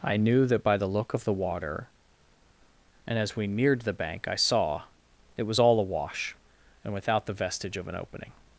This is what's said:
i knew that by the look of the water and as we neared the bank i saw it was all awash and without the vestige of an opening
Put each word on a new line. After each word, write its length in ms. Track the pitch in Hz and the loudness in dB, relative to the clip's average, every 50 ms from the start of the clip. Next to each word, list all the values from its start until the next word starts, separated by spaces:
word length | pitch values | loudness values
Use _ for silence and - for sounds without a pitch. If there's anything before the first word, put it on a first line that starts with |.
| - | 0
i 140 | - 104 | 0 2
knew 280 | 107 107 113 120 131 135 | 4 4 4 6 4 4
that 160 | 123 120 107 - | 4 2 2 4
by 140 | 107 104 | 2 2
the 100 | 101 101 | 4 2
look 260 | 95 98 104 113 - - | 0 0 -2 -2 -2 -4
of 120 | 131 - | -2 0
the 80 | 113 101 | -2 -2
water 540 | 95 92 90 85 87 85 76 78 - 120 - _ _ _ _ _ _ _ _ _ _ _ _ _ _ _ _ _ _ _ _ _ _ _ | 0 -2 -4 -4 -4 -6 -6 -6 -6 -8 -12 _ _ _ _ _ _ _ _ _ _ _ _ _ _ _ _ _ _ _ _ _ _ _
and 120 | - 117 110 | -4 -2 0
as 160 | 107 101 - | 0 -2 -2
we 120 | 113 104 | -4 -2
neared 340 | 101 101 110 127 143 139 120 | -2 0 2 2 2 2 2
the 120 | 117 107 90 | 0 -4 -4
bank 340 | - 90 78 87 104 - | -4 -6 -6 -6 -8 -6
i 80 | 87 98 | -6 -2
saw 460 | - - - 123 110 92 78 76 85 - - _ _ _ _ _ _ _ _ - | -2 0 2 2 2 2 0 -2 -4 -8 -14 _ _ _ _ _ _ _ _ -8
it 100 | - 113 | -6 -4
was 120 | 104 110 127 | -2 4 6
all 220 | 120 120 117 110 | 6 6 6 6
awash 560 | 101 92 90 78 71 - - - - - - _ _ _ _ _ _ - _ _ _ | 2 0 -2 -4 -4 -4 -6 -8 -8 -8 -10 _ _ _ _ _ _ -20 _ _ _
and 100 | 110 104 | -8 -8
without 320 | 98 - - 110 107 - | -4 -2 0 0 0 0
the 60 | - | -4
vestige 440 | 101 104 92 92 - - - 95 95 | -4 -4 -4 -4 -4 -6 -8 -8 -8
of 120 | 98 87 92 | -8 -8 -8
an 80 | 87 | -8
opening 340 | 90 87 - - - - - - - - _ _ | -8 -8 -10 -12 -14 -14 -16 -18 -20 -20 _ _